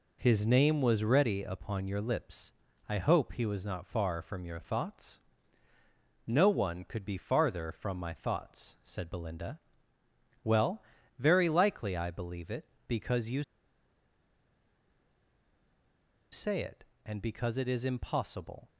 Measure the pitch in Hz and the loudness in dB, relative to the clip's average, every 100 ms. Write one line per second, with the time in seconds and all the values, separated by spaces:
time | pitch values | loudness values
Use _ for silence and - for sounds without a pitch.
0 | _ _ 123 107 110 127 147 151 127 110 | _ _ 2 4 6 6 6 4 4 2
1 | 107 135 131 98 98 95 - 98 95 101 | 4 4 4 0 -4 -8 -4 -4 -2 -2
2 | 110 98 - - - _ _ _ - 104 | -2 -4 -4 -18 -18 _ _ _ -4 -2
3 | 113 165 - - 113 101 101 90 - 117 | 4 4 2 -4 -2 -2 -4 -6 -4 0
4 | 98 82 - 92 87 82 - 113 175 - | 0 -2 -6 -8 -6 -8 -4 -4 -4 -10
5 | - - _ _ _ _ _ _ _ _ | -18 -18 _ _ _ _ _ _ _ _
6 | _ _ - 120 202 156 92 87 90 110 | _ _ 0 4 4 4 0 -2 -6 -8
7 | 98 95 - 135 151 90 80 - 104 90 | -6 -8 0 2 2 0 -6 -6 -6 -4
8 | 85 80 120 104 - - - - - - | -6 -4 -4 -4 -6 -16 -16 -16 -12 -8
9 | 87 90 82 82 87 156 _ _ _ _ | -6 -6 -6 -6 -8 -10 _ _ _ _
10 | _ _ _ _ 113 110 123 220 _ _ | _ _ _ _ 2 4 4 -2 _ _
11 | _ - 131 185 175 156 202 - 104 87 | _ 0 4 6 4 4 4 2 -2 0
12 | 85 85 87 87 85 117 - _ - 113 | -2 -4 -6 -6 -6 -8 -8 _ -4 -4
13 | - 123 113 135 147 _ _ _ _ _ | 0 -2 0 -4 -6 _ _ _ _ _
14 | _ _ _ _ _ _ _ _ _ _ | _ _ _ _ _ _ _ _ _ _
15 | _ _ _ _ _ _ _ _ _ _ | _ _ _ _ _ _ _ _ _ _
16 | _ _ _ - 214 190 90 - - _ | _ _ _ -6 -2 -2 -4 -10 -20 _
17 | - 107 113 - 120 117 127 127 127 127 | -8 -4 -4 -2 -2 -2 -2 -2 -2 -4
18 | - 143 - - 87 85 - | -2 -2 -2 -8 -10 -14 -16